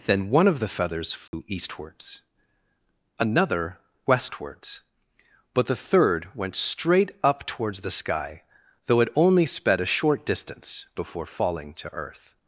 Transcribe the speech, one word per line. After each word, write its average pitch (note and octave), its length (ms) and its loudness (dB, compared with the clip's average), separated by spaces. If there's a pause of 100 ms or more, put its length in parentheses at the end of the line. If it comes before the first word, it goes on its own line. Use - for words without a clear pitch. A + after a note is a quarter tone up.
Then G2 240 2
one D#3+ 180 6
of D#3+ 120 2
the A2+ 80 0
feathers E2 460 -4
flew - 340 -12
eastwards, - 720 -8 (960)
another G#2+ 580 0 (300)
westwards, - 720 -2 (720)
but B2 140 2
the C3 80 0
third G#2 580 2
went F#2+ 220 -6
straight F#3 560 2 (120)
up C#3+ 220 2
towards G#2 360 -4
the F#2+ 100 -6
sky, D2+ 520 -4 (440)
though A#2+ 120 4
it A#2 160 2
only F3+ 300 6
sped G2 380 2
a F#2 40 0
short - 400 0
distance - 600 -6 (100)
before E2+ 300 -8
falling E2 500 -4
to - 180 -10
earth. - 420 -14 (120)